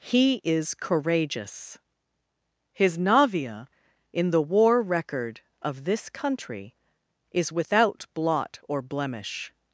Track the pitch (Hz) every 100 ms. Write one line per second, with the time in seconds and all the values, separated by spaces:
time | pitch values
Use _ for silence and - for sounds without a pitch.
0 | - 247 262 254 165 160 156 - - 170
1 | 151 165 151 120 104 - - - _ _
2 | _ _ _ _ _ _ _ - 190 165
3 | 185 240 277 185 127 107 127 _ _ _
4 | _ - 180 165 151 196 226 240 196 170
5 | - 139 117 113 _ _ - 131 147 220
6 | - - 285 262 - 107 101 _ _ _
7 | _ _ _ 180 165 165 160 208 220 -
8 | - - 160 156 - - - 143 127 143
9 | 139 117 98 - - _ _